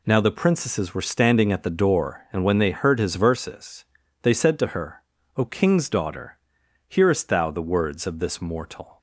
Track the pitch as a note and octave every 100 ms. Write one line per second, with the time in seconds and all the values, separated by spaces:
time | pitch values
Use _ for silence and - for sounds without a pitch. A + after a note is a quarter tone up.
0 | - A2 G#2 - F3 E3+ - - F2+ F#2+
1 | - - A#2+ A#2 G#2 G2+ F#2+ E2+ G2+ F2+
2 | C#2 - _ F#2+ F#2 G2+ G#2 F2 C#3 B2+
3 | G2+ F2+ A2+ B2+ - - - - _ _
4 | _ _ A#2+ A#2 E3 D#3 A#2 - D2+ -
5 | _ _ _ - B2 - F#3+ F#3+ C#3 G2+
6 | D#2 C2+ C2 _ _ _ _ _ _ -
7 | F#3 D3+ - F2+ D#2+ D#2 E2 F2 D#2 D#2
8 | F#2+ D#2+ E2+ - E2+ E2 D#2+ - - _